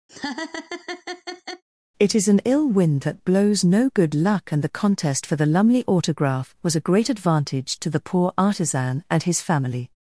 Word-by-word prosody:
It 205 0 +3
is 215 -3 +2
an 200 -1 +5
ill 280 +5 +2
wind 170 - +2
that 155 +7 -6
blows 195 +1 +2
no 205 +9 +4
good 185 - +1
luck, 175 +3 0
and 150 -1 0
the 155 - -5
contest 175 -10 -1
for 165 - -3
the 155 - +1
Lumley 215 +11 +4
Autograph 145 -6 -1
was 170 -2 -1
a 160 - 0
great 200 +8 +2
advantage 155 - -2
to 170 - -5
the 155 -1 -2
poor 180 0 -1
artisan 150 -9 -1
and 165 -1 +1
his 175 -1 0
family. 130 -8 -3
175 Hz, 165 wpm, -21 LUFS, 150-200 Hz, -, an